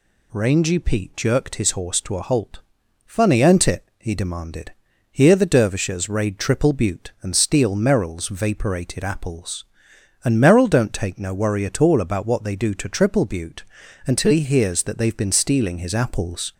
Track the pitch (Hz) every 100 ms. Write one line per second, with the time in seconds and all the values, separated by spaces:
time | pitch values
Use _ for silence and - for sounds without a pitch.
0 | _ _ _ 104 117 151 160 175 - 113
1 | 90 - 117 127 - - 107 - 90 -
2 | - 90 - 127 95 - _ _ _ _
3 | _ - 226 117 147 185 - 90 _ _
4 | 110 98 92 85 82 80 - - _ _
5 | _ - 143 190 196 135 104 95 - 90
6 | 92 104 104 92 - 127 147 135 107 85
7 | - _ 95 - - 156 113 101 120 135
8 | 85 82 - 92 107 104 104 90 87 -
9 | 95 - 92 85 - - - _ _ -
10 | _ _ 120 113 139 226 254 143 107 -
11 | 98 95 95 95 107 104 98 - 160 143
12 | 85 98 104 117 107 98 113 95 - -
13 | 196 220 123 92 82 - - - - -
14 | - 127 214 160 135 139 98 87 - -
15 | 113 - 101 - - 139 98 87 87 107
16 | 120 - 87 87 -